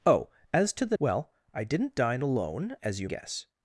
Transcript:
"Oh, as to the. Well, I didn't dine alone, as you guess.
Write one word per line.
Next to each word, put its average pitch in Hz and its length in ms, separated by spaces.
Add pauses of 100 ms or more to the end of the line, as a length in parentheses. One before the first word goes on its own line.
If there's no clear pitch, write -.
"Oh, 123 240 (240)
as 190 200
to - 120
the. 220 140
Well, 127 320 (220)
I 107 120
didn't 185 300
dine 123 260
alone, 131 640
as 101 180
you 95 80
guess. - 420 (180)